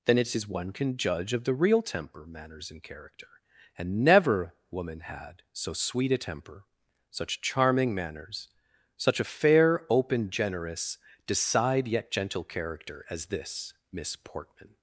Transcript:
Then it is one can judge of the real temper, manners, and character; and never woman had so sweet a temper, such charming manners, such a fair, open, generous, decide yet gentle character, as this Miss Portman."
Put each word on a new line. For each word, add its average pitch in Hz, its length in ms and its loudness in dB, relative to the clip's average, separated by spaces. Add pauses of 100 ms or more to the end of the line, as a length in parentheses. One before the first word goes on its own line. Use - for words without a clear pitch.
Then 120 120 6
it 120 180 0
is 107 120 -2
one 92 240 -4
can 131 260 -2
judge 92 360 0
of 120 100 -2
the 131 100 0
real 202 280 4
temper, 78 440 -8
manners, 78 460 -14
and 78 100 -16
character; - 460 -16 (500)
and 95 260 -2
never 135 500 6 (180)
woman 85 300 -6
had 73 420 -14 (100)
so - 200 -6
sweet 127 380 0
a 127 60 4
temper, 82 480 -10 (460)
such - 300 -6
charming 131 520 4
manners, 80 560 -6 (480)
such - 220 0
a 131 60 -2
fair, 160 640 4
open, 120 400 2
generous, 90 680 -4 (300)
decide 127 600 2
yet 110 240 -2
gentle 95 320 -2
character, 80 680 -8
as 85 180 -6
this - 460 -8 (180)
Miss 82 240 -8
Portman." - 680 -16